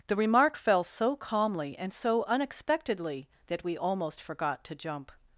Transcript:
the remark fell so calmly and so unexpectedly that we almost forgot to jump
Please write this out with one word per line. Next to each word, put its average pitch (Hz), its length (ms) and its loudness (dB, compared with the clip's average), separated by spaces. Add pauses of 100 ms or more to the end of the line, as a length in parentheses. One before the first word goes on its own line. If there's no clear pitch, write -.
the 208 80 0
remark 233 420 4
fell 185 280 4
so 240 320 0
calmly 208 640 -2
and 190 160 -6
so 226 320 0
unexpectedly 220 1000 -2 (200)
that 170 160 -4
we 170 140 -2
almost 175 440 -2
forgot - 420 -4
to 160 120 -10
jump 147 360 -8 (260)